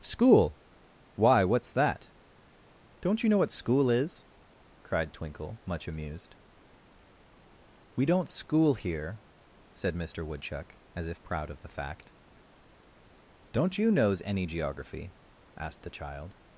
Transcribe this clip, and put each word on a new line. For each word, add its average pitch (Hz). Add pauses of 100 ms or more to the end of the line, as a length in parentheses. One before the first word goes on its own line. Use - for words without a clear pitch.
"School! 160 (580)
Why, 110
what's 104
that?" - (920)
"Don't 208
you 220
know 208
what 185
school 131
is?" 127 (580)
cried 82
Twinkle, 82
much 87
amused. 78 (1600)
"We 131
don't 165
school 156
here," 85 (540)
said 87
Mister 82
Woodchuck, 76 (180)
as 85
if 82
proud 78
of 71
the 76
fact. - (1400)
"Don't 175
you 220
knows 107
any 95
geography?" 76 (460)
asked 78
the 87
child. 73 (200)